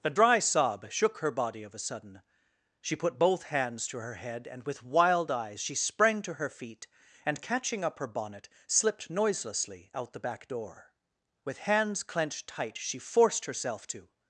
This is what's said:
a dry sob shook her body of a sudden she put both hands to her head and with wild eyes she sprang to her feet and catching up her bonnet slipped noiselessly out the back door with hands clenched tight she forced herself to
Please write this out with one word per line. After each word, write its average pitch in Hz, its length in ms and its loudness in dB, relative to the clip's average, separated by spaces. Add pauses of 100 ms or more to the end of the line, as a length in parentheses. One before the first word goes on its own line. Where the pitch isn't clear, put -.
a 160 60 2
dry 220 300 6
sob 117 520 2
shook 220 280 0
her 156 100 0
body 117 320 -2
of 104 140 -16
a 107 40 -12
sudden 104 420 -10 (640)
she - 120 -2
put 147 240 -2
both 175 240 6
hands 123 440 -2
to 127 120 -8
her 110 160 -8
head 117 320 -8
and 123 160 -12
with 143 180 -6
wild 170 480 4
eyes 110 300 -4
she - 160 -6
sprang 214 480 2
to 170 120 -8
her 143 140 -4
feet - 380 -12 (380)
and 147 160 -2
catching 226 420 -2
up 160 160 -2
her 143 80 -4
bonnet 107 400 -8 (220)
slipped - 400 0
noiselessly 156 840 -2
out 123 200 -8
the 120 60 -12
back 113 300 -6
door 110 420 -8 (540)
with 135 140 -6
hands 208 440 2
clenched - 440 -2
tight 120 280 -6
she - 240 -8
forced - 460 4
herself 123 420 -6
to 92 220 -12 (200)